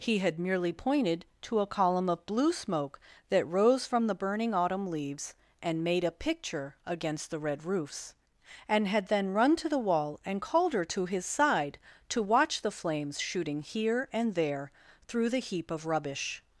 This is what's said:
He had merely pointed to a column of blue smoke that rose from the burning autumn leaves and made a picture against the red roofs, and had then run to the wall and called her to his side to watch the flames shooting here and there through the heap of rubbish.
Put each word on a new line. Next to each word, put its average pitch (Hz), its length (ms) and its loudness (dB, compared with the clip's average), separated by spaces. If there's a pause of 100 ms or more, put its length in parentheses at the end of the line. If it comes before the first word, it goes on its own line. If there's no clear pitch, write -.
He 226 160 2
had 175 220 0
merely 180 340 0
pointed 202 540 0 (160)
to 220 160 0
a 202 80 0
column 180 420 2
of 170 160 -2
blue 269 280 2
smoke 151 460 -4 (300)
that 180 160 4
rose 208 400 4
from 233 220 2
the 202 80 0
burning 208 360 -2
autumn 190 380 0
leaves 147 460 -6 (260)
and 160 220 0
made 175 200 2
a 170 60 2
picture 165 680 -4 (120)
against 160 420 -4
the 165 80 -4
red 151 280 -2
roofs, 170 500 -4 (520)
and 214 200 2
had 196 220 0
then 196 260 2
run 262 220 6
to 330 120 -4
the 294 80 2
wall 160 480 0
and 196 160 -4
called 330 320 2
her 185 120 0
to 180 200 -2
his 180 220 -4
side 185 500 2 (320)
to 233 140 0
watch 240 400 2
the 208 80 0
flames 147 480 -4
shooting 151 420 -2
here 220 500 -2
and 226 220 0
there 143 380 0 (360)
through 233 220 0
the 247 80 0
heap 190 320 -4
of 160 160 -6
rubbish. 147 560 -4 (200)